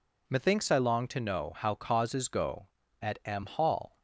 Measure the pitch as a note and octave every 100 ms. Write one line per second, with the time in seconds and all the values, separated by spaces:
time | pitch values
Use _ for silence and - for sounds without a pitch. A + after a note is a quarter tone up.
0 | _ _ _ C3 - G#3 - C#3 B2 A#2
1 | B2 - A2 F#2 D2+ - A2 G#2 - A#2
2 | A#2 C3+ B2 G2+ D2+ E2 F#2+ _ _ _
3 | A2 G2+ - G2+ G2+ - D#3+ G#2 - _